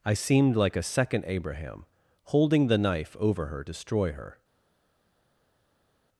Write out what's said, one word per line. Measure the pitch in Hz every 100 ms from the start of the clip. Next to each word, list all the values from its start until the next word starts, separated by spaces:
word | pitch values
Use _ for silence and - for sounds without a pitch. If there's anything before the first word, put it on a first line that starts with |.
I | 107
seemed | 104 - 135 139
like | 110 98
a | 92
second | 85 - 127 110 85
Abraham, | 95 80 71 69 50 - _ _ _
holding | - 143 151 151 135
the | 107
knife | 101 82 78 -
over | 107 90 71
her | 71
destroy | 71 82 - 110 90
her. | 69 50 - _ _ _ _ _ _ _ _ _ _ _ _ _ _ _ _ _